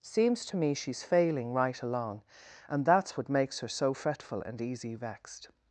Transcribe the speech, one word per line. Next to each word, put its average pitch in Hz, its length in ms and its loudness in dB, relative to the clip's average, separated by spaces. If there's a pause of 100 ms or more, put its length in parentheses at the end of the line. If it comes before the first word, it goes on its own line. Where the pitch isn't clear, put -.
Seems 233 460 2
to 202 100 -4
me 151 160 4
she's 131 300 -6
failing 156 500 2
right 127 280 2
along, 117 420 -4 (460)
and 143 160 0
that's 180 320 4
what 127 120 -4
makes 139 320 0
her 117 80 -6
so 139 240 0
fretful 131 500 -4
and 113 180 -10
easy 117 340 -6
vexed. - 540 -12 (220)